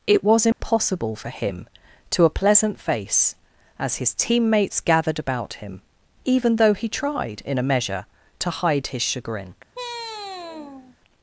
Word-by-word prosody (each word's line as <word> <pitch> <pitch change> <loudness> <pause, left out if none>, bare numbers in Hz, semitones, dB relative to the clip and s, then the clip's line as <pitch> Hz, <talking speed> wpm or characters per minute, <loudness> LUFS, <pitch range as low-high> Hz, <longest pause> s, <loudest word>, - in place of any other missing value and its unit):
It 410 -1 +5
was 225 +1 +5
impossible 195 - 0
for - - -10
him - - -6 0.4
to 170 - +5
a - - +6
pleasant 210 +4 +4
face - - +2 0.4
as - - -2
his - - +1
teammates 225 -4 +2
gathered 160 -1 +1
about 130 -5 -4
him, 100 -3 -13 0.4
even 250 -3 +2
though 220 -2 +5
he 225 +3 -5
tried, 220 - -4
in 140 -2 -3
a 125 +2 -1
measure, 110 -9 -1 0.3
to 175 - -1
hide 150 -4 -1
his 125 -2 -5
chagrin. 110 -9 -4
170 Hz, 140 wpm, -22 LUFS, -, 0.4 s, a